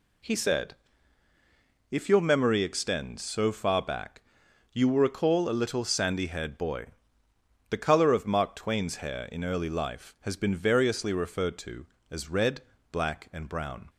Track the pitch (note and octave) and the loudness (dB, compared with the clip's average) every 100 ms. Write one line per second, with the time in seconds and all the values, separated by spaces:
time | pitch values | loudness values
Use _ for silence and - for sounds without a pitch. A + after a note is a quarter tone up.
0 | _ _ - A3 - D2 A#1 - _ _ | _ _ -4 -2 2 0 -2 -14 _ _
1 | _ _ _ _ _ _ _ _ _ C#3+ | _ _ _ _ _ _ _ _ _ -6
2 | - G3 E3 C#3+ B2 G#2+ F#2 - - F2 | 4 4 6 4 6 4 2 -2 -2 -2
3 | C2 A#1+ - - A2 G#2+ G2 F#2+ - B1+ | -4 -12 -8 0 0 0 0 0 0 -8
4 | - - _ _ _ _ _ A#2+ B2+ C3+ | -8 -18 _ _ _ _ _ 0 2 4
5 | C3+ - D#3+ E3+ E3+ A#2 A#2 B2 A#2 - | 2 2 2 2 2 0 0 -2 -2 0
6 | F#2+ F#2 F2+ E2 D#2 C#2+ E2+ C2 A#1 _ | 0 0 -2 -4 -6 -4 -4 -4 -10 _
7 | _ _ _ _ _ _ _ G#2+ - D#3 | _ _ _ _ _ _ _ -4 2 4
8 | D#3+ A2+ G#2 G2+ F#2+ - - A2 F2 - | 6 4 2 2 0 -4 -4 -2 -2 -6
9 | D2+ B1+ A#1 E2+ F2+ F2+ E2 E2 C#2+ A#1+ | -8 -8 -8 -6 -4 -2 -2 -2 -4 -8
10 | - _ G2+ F#2+ G#2 F#2 G#2 B2 B2+ A2 | -18 _ -8 -2 -2 2 2 4 4 0
11 | G#2+ F#2 E2 - F2+ - - A#1+ - _ | -2 -2 -2 -2 -2 -4 -14 -14 -16 _
12 | _ D#2+ D2 F#2 A#2 C3+ _ _ _ E2+ | _ -12 -4 0 0 -2 _ _ _ -2
13 | D#2+ D#2 - D#2+ D2+ E2 D2 A#1+ - | -2 -4 -12 -12 -8 -6 -6 -10 -14